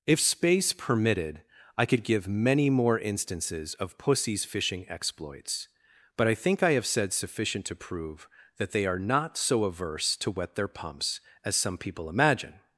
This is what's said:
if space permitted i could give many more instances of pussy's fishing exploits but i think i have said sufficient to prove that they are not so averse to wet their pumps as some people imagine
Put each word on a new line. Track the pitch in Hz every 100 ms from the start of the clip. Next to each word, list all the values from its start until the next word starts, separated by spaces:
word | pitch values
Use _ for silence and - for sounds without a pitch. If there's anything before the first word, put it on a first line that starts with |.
| -
if | 156
space | - - 170 185 180
permitted | - - 117 110 95 78 76 _ - - -
i |
could | 117 123
give | 110 110 92
many | 104 120 139 143
more | 131 120 113
instances | 107 101 - 87 - 82 76
of | - 92 -
pussy's | - 135 - 101
fishing | - 104 - 92 92
exploits | 85 - - 76 69 - - - _ _ _ _
but | - 113
i |
think | 110 180 190
i | 180
have | 135 -
said | - 101
sufficient | - - - 107 104
to | -
prove | 87 - 90 80 78 - - - _
that | 101
they | 107 95
are | 90
not | 98 139 160 -
so | - 120
averse | 101 85 87 78 - -
to | -
wet | 92 87
their | - 101
pumps | - 92 71 - - - _
as | - -
some | 104 90
people | 98 87 80
imagine | 95 151 120 - - _